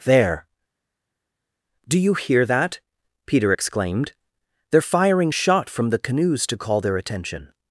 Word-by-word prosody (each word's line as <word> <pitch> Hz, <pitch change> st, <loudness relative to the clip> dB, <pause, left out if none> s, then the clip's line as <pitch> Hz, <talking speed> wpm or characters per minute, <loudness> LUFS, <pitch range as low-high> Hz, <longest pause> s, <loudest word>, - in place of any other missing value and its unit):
"There! 125 Hz, -, +3 dB, 1.4 s
do 170 Hz, +6 st, +2 dB
you 200 Hz, +2 st, +2 dB
hear 125 Hz, -7 st, +2 dB
that?" 125 Hz, +1 st, 0 dB, 0.5 s
Peter -, -, +2 dB
exclaimed. 105 Hz, +7 st, -2 dB, 0.6 s
"They're 155 Hz, +1 st, +6 dB
firing 180 Hz, -1 st, +2 dB
shot 185 Hz, +5 st, +1 dB
from 120 Hz, -1 st, -2 dB
the 115 Hz, -, 0 dB
canoes 145 Hz, 0 st, 0 dB
to 120 Hz, -, -4 dB
call 105 Hz, -1 st, -2 dB
their 95 Hz, -2 st, -1 dB
attention. 95 Hz, -2 st, -9 dB
125 Hz, 130 wpm, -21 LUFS, 105-170 Hz, 1.4 s, They're